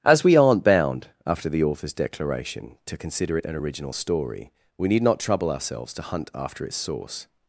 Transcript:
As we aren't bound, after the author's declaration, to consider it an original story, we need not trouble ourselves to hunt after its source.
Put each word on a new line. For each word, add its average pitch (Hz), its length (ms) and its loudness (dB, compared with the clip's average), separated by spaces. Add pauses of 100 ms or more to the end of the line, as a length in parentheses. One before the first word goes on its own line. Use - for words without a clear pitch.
As 151 200 6
we 175 120 8
aren't 131 280 6
bound, 73 460 4 (180)
after 82 200 -2
the 78 160 0
author's 73 300 -2
declaration, 67 840 -6 (100)
to 78 100 -8
consider 82 400 -4
it 80 100 -2
an 78 120 -6
original 71 380 -6
story, 64 600 -6 (260)
we 92 120 -2
need 110 120 4
not 117 200 2
trouble 92 280 -2
ourselves 65 440 -8
to - 80 -10
hunt - 340 -8
after 67 300 -8
its - 100 -10
source. - 520 -10 (220)